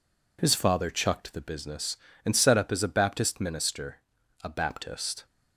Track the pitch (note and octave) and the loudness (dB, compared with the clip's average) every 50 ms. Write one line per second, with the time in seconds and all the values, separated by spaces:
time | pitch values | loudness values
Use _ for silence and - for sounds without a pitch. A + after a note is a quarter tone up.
0 | _ _ _ _ _ _ _ - - D3+ - - - G2 F#2 E2 F2 E2 - - | _ _ _ _ _ _ _ 0 2 2 2 4 4 2 2 2 0 -4 -4 0
1 | - G2 F2 - - - - E2 C#2+ - D#2+ D2+ D2 D2 D2 D2 - - - _ | 0 0 0 -2 -6 -12 -12 -12 -10 -8 -10 -8 -8 -10 -8 -6 -6 -8 -8 _
2 | _ - - - _ G#2+ G#2 - - C3+ A#2+ G#2+ F#2+ - G#2 F#2 G#2 F2+ - G#2+ | _ -20 -20 -6 _ 0 2 6 6 6 6 6 4 0 -2 -2 -2 0 2 2
3 | G2 G2 - - A2+ - - - F#2+ F2 E2 D#2 - - - - C#2+ C#2 - _ | 2 2 2 -2 -2 -2 -2 -4 -6 -6 -4 -2 -4 -4 -4 -6 -10 -10 -12 _
4 | _ _ _ _ _ _ _ _ - F2 D2+ - E2 D2+ - - - - - - | _ _ _ _ _ _ _ _ -12 -8 -4 -2 -4 -4 -4 -8 -12 -12 -10 -8
5 | - - - - - _ _ _ _ _ _ | -8 -8 -8 -10 -14 _ _ _ _ _ _